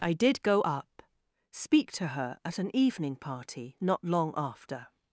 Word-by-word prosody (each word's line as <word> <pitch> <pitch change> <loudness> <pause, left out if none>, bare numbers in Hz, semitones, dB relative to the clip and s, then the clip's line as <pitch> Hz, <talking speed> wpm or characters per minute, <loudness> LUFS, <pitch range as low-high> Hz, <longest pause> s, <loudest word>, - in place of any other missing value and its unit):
I 170 -1 +2
did 250 - +4
go 205 -1 +5
up - - -2 0.5
speak 305 -3 +3
to 180 -4 -3
her 130 -2 -5
at 170 0 -5
an 195 +1 -3
evening 220 - +2
party 130 -2 -10
not 185 0 +1
long 170 -3 +1
after. 145 -2 -6
170 Hz, 165 wpm, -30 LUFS, 140-200 Hz, 0.5 s, go